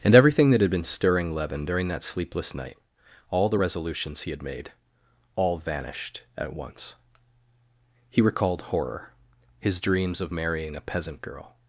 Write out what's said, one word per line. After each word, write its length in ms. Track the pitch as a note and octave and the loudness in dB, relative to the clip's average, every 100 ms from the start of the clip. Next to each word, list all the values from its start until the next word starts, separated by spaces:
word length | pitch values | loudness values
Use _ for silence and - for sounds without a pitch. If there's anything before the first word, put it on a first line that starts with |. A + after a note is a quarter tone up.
And 120 | G#2 | 10
everything 340 | A#2+ D3 D3 C#3+ | 10 10 6 6
that 100 | A#2+ | 6
had 100 | G2 | 4
been 120 | F2+ | 2
stirring 500 | D#2+ - F#2+ F2+ E2+ | 0 2 2 2 0
Levin 320 | D#2 D2+ D2 | -4 -4 -4
during 220 | D2 F2+ F2+ | -2 -2 -2
that 140 | E2 | -4
sleepless 520 | - F#2 F2 F2 - | -4 -4 -4 -4 -4
night, 220 | C#2+ C2 - _ _ _ - _ | -6 -10 -14 _ _ _ -20 _
all 200 | F#2 G#2 | 0 2
the 100 | G#2+ | 2
resolutions 640 | F#2 E2+ E2 D#2+ - D2+ | 0 -2 -4 -6 -6 -6
he 100 | - | -8
had 120 | D2 | -8
made, 280 | C#2 C2 - _ _ _ _ _ _ | -8 -10 -12 _ _ _ _ _ _
all 220 | - F#2 E2+ | -2 -2 -2
vanished 680 | E2 C#2+ B1 - - - _ - | -4 -6 -6 -10 -12 -14 _ -10
at 160 | C#2 | -8
once. 440 | D2+ A#1+ - - - _ _ _ _ _ _ _ _ _ _ _ | -8 -12 -8 -10 -10 _ _ _ _ _ _ _ _ _ _ _
He 100 | - | 2
recalled 420 | A2 - F#2+ F2 | 2 2 -2 -2
horror 500 | - E2+ B1+ A1 - _ _ _ _ _ | -2 -2 -2 -8 -14 _ _ _ _ _
his 220 | G#2+ F2 | -2 0
dreams 400 | - F#2 F#2 F2 | 0 0 0 -2
of 120 | E2+ | -4
marrying 460 | E2 E2 D#2+ D#2 D2+ | -4 -2 -4 -6 -10
a 40 | |
peasant 400 | - F2+ E2 D2 | -6 -6 -6 -8
girl. 340 | - C#2+ - _ | -12 -14 -18 _